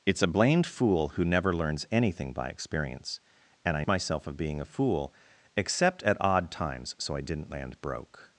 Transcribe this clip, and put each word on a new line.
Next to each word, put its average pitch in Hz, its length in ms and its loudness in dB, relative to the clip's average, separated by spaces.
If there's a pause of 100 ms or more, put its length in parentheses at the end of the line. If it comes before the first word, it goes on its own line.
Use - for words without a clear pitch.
It's 98 200 4
a 95 40 4
blamed 120 380 6
fool 87 440 2
who 90 140 -2
never 90 300 2
learns 78 380 -2
anything 90 420 0
by 64 140 -6
experience, 67 720 -6 (440)
and 82 140 0
I 76 80 -2
myself 90 420 -2
of 73 100 -10
being 76 240 -4
a 71 40 -6
fool 90 480 -2 (440)
except 180 460 0
at 104 180 4
odd 92 280 2
times 65 480 -6
so - 180 -6
I 71 60 -4
didn't 76 300 -6
land 67 300 -10
broke. 65 460 -10 (100)